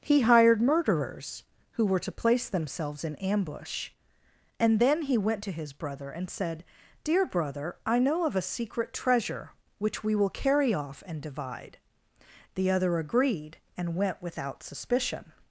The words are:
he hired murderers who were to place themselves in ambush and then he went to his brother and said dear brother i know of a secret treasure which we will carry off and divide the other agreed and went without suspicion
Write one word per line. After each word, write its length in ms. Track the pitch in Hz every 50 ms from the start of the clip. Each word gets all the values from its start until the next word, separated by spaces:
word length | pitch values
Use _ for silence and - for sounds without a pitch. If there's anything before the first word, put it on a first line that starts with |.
he 200 | - - 285 294
hired 400 | 240 226 247 233 226 233 233 208
murderers 800 | 233 254 302 339 320 - 180 151 135 123 - - - - - - - _ _ _ _ _ _
who 120 | - 220
were 140 | 190 190 175
to 120 | - -
place 380 | - - - 226 240 247 - -
themselves 540 | - 170 160 143 - - 160 147 147 147 -
in 120 | 156 151
ambush 760 | - 190 190 208 208 185 151 143 - 151 - - - - - _ _ _ _ _ _ _ _ _ _ _ _ _ _
and 200 | 226 226 226 202
then 240 | 233 269 302 339 311
he 140 | 269 269
went 260 | 220 185 214 226 202 -
to 80 | 208
his 220 | 165 156 156 143 135
brother 360 | _ - 143 139 135 139 139
and 200 | 120 170 185 175
said 340 | - - 190 165 165 156 - _ _ - - - - _ _
dear 220 | 302 320 381 381
brother 520 | 254 - 180 156 143 135 143 143 170 - _ _
i 140 | - 233 247
know 260 | 254 277 311 349 349
of 100 | 294 190
a 60 | 190
secret 520 | 175 - - - 233 214 - - 220 - -
treasure 580 | - - 254 247 240 226 - 139 113 - - - _ _ _ _
which 260 | _ 202 214 - - -
we 120 | 214 214
will 140 | 208 202 190
carry 440 | - - - 254 277 294 285 254 196
off 300 | 151 147 135 139 - -
and 160 | 185 160 151
divide 560 | 139 151 131 151 135 127 120 98 95 - - _ _ _ _ _ _ _ _ _ - - - - - _ _
the 140 | 190 190 185
other 280 | 185 185 185 180 175
agreed 600 | 165 156 147 - 240 269 277 214 151 151 151 - - _ _ _
and 180 | - 175 170 165
went 260 | 175 202 190 - -
without 420 | 180 170 - - 139 139 - _ -
suspicion 680 | - 143 - - - 240 262 - - - - - - - _ - _